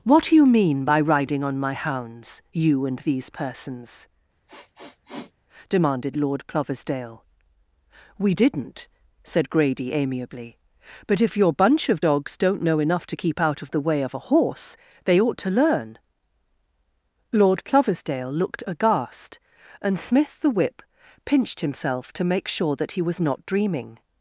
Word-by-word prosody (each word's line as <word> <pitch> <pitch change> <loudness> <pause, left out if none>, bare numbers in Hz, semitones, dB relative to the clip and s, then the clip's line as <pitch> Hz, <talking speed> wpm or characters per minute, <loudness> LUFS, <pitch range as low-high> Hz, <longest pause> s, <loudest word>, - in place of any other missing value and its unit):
"What 295 +7 +7
do 320 - +4
you 300 -3 +9
mean 185 - +4
by 150 +2 +4
riding 145 -2 +1
on 140 -1 -3
my 135 0 -2
hounds, 115 -4 -7
you 150 -5 +1
and 130 -1 -4
these 130 -2 -3
persons?" 125 -3 -8 1.6
demanded 140 -7 +1
Lord 140 -2 -2
Ploversdale. 130 -5 -5 1.0
"We 195 -2 +2
didn't," 275 - 0 0.4
said - - 0
Grady 135 -4 0
amiably, 125 -4 -5 0.5
"but 205 +2 +2
if 225 - +2
your 195 -5 +3
bunch 275 +12 +4
of 155 - +1
dogs 145 -3 0
don't 185 -2 0
know 160 -2 +2
enough 165 +3 0
to - - -7
keep 165 0 -2
out 155 -2 +1
of 145 -2 -13
the 155 - 0
way 150 0 0
of 130 -2 -4
a - - -9
horse, 325 - +1 0.3
they 180 0 +5
ought 230 +3 +1
to 190 - -1
learn." 185 - +1 1.3
Lord 195 -5 +4
Ploversdale 165 - +1
looked 175 +6 -3
aghast, 215 - -1 0.4
and 195 -3 -1
Smith, 280 - +1
the 305 - +3
whip, - - -1 0.4
pinched 280 -4 +1
himself 130 -4 -4
to 185 - -2
make 180 +2 -1
sure 155 -7 +1
that 155 - -4
he 185 - -2
was 175 +1 -3
not 145 -6 -1
dreaming. 160 - -3
155 Hz, 150 wpm, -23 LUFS, 135-195 Hz, 1.6 s, you